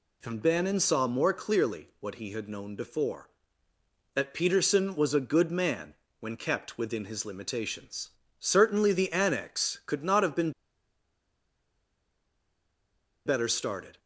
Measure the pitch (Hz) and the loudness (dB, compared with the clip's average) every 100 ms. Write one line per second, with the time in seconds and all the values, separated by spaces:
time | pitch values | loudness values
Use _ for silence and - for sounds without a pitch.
0 | _ _ 120 113 156 170 185 202 - 147 | _ _ -8 0 0 2 0 0 2 2
1 | 127 127 170 190 - 208 131 85 76 _ | 2 2 0 0 0 2 2 -2 -12 _
2 | 104 101 107 107 104 104 101 104 117 156 | -10 -8 -8 -8 -6 -8 -8 -8 -6 -2
3 | 135 - - _ _ _ _ _ _ _ | -2 -2 -14 _ _ _ _ _ _ _
4 | _ - 139 - 175 185 - 196 196 170 | _ -4 -2 0 2 4 4 2 2 0
5 | 147 143 123 156 165 175 180 104 76 - | 2 2 4 2 4 2 0 -2 -8 -18
6 | _ _ 110 113 - 143 - - 113 110 | _ _ -10 -6 -2 -4 -4 -6 -4 -4
7 | 101 107 107 95 101 120 107 - 78 - | -6 -8 -8 -8 -6 -6 -6 -8 -12 -12
8 | - _ _ _ - 185 220 208 208 185 | -12 _ _ _ 2 6 6 6 4 4
9 | 185 170 196 120 85 - - - - 143 | 0 2 2 0 -4 -6 -6 -6 -6 -4
10 | 160 202 185 139 165 - _ _ _ _ | 2 2 2 0 -2 -4 _ _ _ _
11 | _ _ _ _ _ _ _ _ _ _ | _ _ _ _ _ _ _ _ _ _
12 | _ _ _ _ _ _ _ _ _ _ | _ _ _ _ _ _ _ _ _ _
13 | _ _ - 131 117 - 117 95 87 - | _ _ -2 0 0 -2 -2 -6 -10 -20